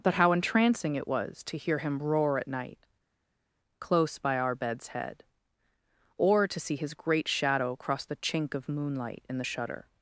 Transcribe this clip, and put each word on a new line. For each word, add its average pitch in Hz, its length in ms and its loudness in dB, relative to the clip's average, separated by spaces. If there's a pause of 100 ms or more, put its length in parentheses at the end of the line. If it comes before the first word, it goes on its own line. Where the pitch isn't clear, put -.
But 180 120 4
how 175 160 6
entrancing 175 640 2
it 135 120 -4
was - 360 -4
to - 140 -8
hear 151 220 0
him 143 220 -2
roar 151 380 2
at - 80 -6
night, 131 380 -8 (920)
close 165 400 2
by 135 200 0
our 127 160 0
bed's 123 340 -6
head, - 360 -8 (960)
or 202 280 6
to 170 140 -6
see 147 160 -4
his 151 160 -4
great 160 340 0
shadow 135 500 0
cross - 280 -4
the - 120 -8
chink 156 360 -2
of 135 160 -6
moonlight 143 600 -4
in 131 100 -4
the 127 60 -4
shutter! - 460 -6 (140)